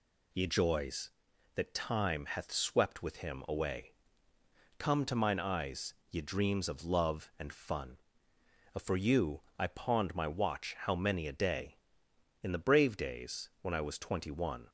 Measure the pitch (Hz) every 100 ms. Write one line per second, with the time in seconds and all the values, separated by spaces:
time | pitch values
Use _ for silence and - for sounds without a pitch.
0 | _ _ _ - 90 - 87 78 69 -
1 | - _ _ _ _ - 90 - - 113
2 | 98 78 73 - - - - 123 101 -
3 | 80 - 80 67 - 76 76 62 - _
4 | _ _ _ _ _ _ - _ - 147
5 | 135 120 107 98 95 90 69 64 - -
6 | _ 85 73 92 101 101 87 69 82 90
7 | 82 78 - - 76 - - 78 64 64
8 | _ _ _ _ _ _ - - - 92
9 | 104 131 80 71 - - 92 - - 117
10 | 92 85 78 80 98 69 - - - 90
11 | 101 92 76 69 95 69 67 - _ _
12 | _ _ _ _ 101 85 127 147 139 104
13 | 69 62 64 - - _ 92 82 76 -
14 | - 90 - 73 82 62 57